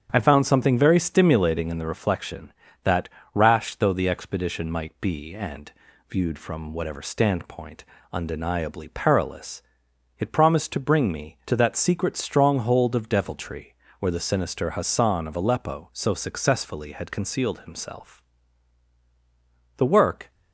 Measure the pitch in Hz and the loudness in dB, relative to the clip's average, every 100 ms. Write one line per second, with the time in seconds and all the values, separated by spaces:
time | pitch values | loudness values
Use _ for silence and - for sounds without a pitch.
0 | _ 123 127 139 131 131 135 120 147 170 | _ 2 6 4 4 4 4 6 6 6
1 | - - 180 120 85 80 82 82 80 80 | 4 4 6 6 4 0 -2 -4 -4 -2
2 | - 92 - - 73 _ _ _ 98 90 | -2 -2 -4 -12 -14 _ _ _ 0 0
3 | - - _ 101 110 113 - - 104 92 | -2 -20 _ 4 4 4 0 -2 0 2
4 | 92 87 - 95 87 - 82 82 80 _ | 0 -2 -4 -4 -4 -4 -4 -4 -6 _
5 | 98 76 78 101 92 71 73 _ _ _ | -4 -4 -10 -10 -8 -10 -16 _ _ _
6 | _ 95 87 76 - 80 78 80 78 71 | _ -2 -2 -4 -8 -8 -8 -6 -6 -8
7 | - - 110 87 - - 78 76 - - | -12 -2 0 0 -6 -16 -16 -18 -20 -20
8 | _ 90 82 80 82 87 78 80 78 - | _ -6 -4 -4 -2 -2 -4 -8 -14 -2
9 | 156 131 69 76 - - _ _ _ _ | 2 2 2 -8 -16 -18 _ _ _ _
10 | _ _ 113 - 160 160 - 151 131 156 | _ _ -4 2 4 4 -2 -6 0 2
11 | 113 78 76 _ - 113 117 - - 175 | 2 -2 -10 _ -4 0 2 2 0 0
12 | 175 - - 143 143 139 110 127 123 120 | -2 -4 -2 2 4 2 2 2 2 0
13 | 113 104 92 78 - 73 - _ _ _ | 0 -2 -2 -10 -12 -14 -14 _ _ _
14 | 95 85 - 98 85 - 85 87 85 - | -2 -2 -2 -2 -2 -4 -4 -4 -4 2
15 | 113 90 78 80 101 123 - 71 - - | 2 0 -4 -2 -2 -2 -4 -10 -12 -4
16 | 113 95 95 - - 127 - 78 76 - | -4 -2 -6 -4 -2 -2 -4 -12 -12 -12
17 | 85 - 98 - 120 82 - - - - | -10 -8 -6 -4 -4 -4 -12 -14 -14 -14
18 | - _ _ _ _ _ _ _ _ _ | -18 _ _ _ _ _ _ _ _ _
19 | _ _ _ _ _ _ _ - 131 202 | _ _ _ _ _ _ _ -2 2 4
20 | 113 - - _ _ | 4 -2 -16 _ _